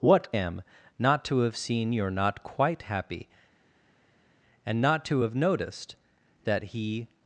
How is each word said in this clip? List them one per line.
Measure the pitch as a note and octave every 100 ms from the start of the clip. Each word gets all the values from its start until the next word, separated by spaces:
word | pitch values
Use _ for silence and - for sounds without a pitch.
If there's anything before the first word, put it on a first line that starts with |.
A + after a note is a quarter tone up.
What | B2+ F3+ -
am | G#2+ F2+ F2+ - - - -
not | B2 C#3+ -
to | C3
have | A#2+
seen | A2 - A#2 A2+
you're | A#2 G2
not | F#2+ G2 -
quite | - - C#3+ E3
happy, | - G2+ - F2 - _ _ _ _ _ _ _ _ _ _ _ _ _
and | - A2+
not | C3+ D#3 -
to | C#3
have | A#2
noticed | A#2+ E3+ - D#3+ - - - _ _ _ _
that | - G2+ G2+
he | A#2 G#2+ A2 A#2 _